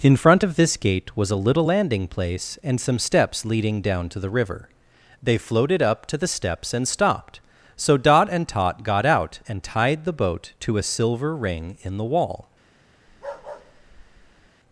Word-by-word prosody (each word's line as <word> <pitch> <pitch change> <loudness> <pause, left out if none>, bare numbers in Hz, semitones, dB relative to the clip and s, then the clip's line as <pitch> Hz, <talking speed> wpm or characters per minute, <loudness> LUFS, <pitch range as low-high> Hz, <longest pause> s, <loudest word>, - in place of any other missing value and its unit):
In 135 -3 +7
front 165 - +7
of 185 -7 0
this 165 -1 +4
gate 95 -3 -2
was 105 -1 -1
a 105 - +1
little 130 +12 +2
landing 170 - +1
place 90 +1 -6
and 125 -3 -1
some 125 0 -1
steps 110 - +1
leading 110 -1 -1
down 90 -4 -3
to 100 - -10
the 95 0 -6
river. 100 -6 -3 0.5
They 115 -2 +2
floated 115 +15 +1
up 110 +1 0
to 155 - -4
the 185 - -2
steps 180 -7 -4
and 125 +2 -1
stopped, - - 0 0.4
so 150 -2 +3
Dot 150 +8 +6
and 170 -2 -2
Tot 95 +3 -2
got 100 -2 0
out - - +2
and 95 -4 -8
tied 140 +8 0
the 185 - -2
boat 95 - -4
to 110 -3 -2
a 100 0 -2
silver 120 +8 -1
ring 90 - -6
in 95 +1 -8
the 110 - -4
wall. 115 - -2
115 Hz, 175 wpm, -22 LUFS, 100-150 Hz, 0.5 s, In